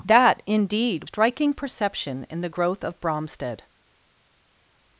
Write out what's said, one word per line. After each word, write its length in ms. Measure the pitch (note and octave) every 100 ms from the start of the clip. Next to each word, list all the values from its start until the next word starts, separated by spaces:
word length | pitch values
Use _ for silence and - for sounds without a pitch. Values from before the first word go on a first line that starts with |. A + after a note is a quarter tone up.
That 360 | - A3+ B3 - -
indeed 640 | G#3+ G3 G#3+ A#3+ F3
striking 500 | - - A3+ A#3+ D4
perception 720 | - - - G3+ - - C3 -
in 140 | E3+
the 80 | F3
growth 380 | E3 F3 G3 D#3+
of 120 | F3
Bromstead. 640 | E3 D3+ D#3 - B2+ A2 _ _ _ _ _ _ _ _ _ _ _ _ _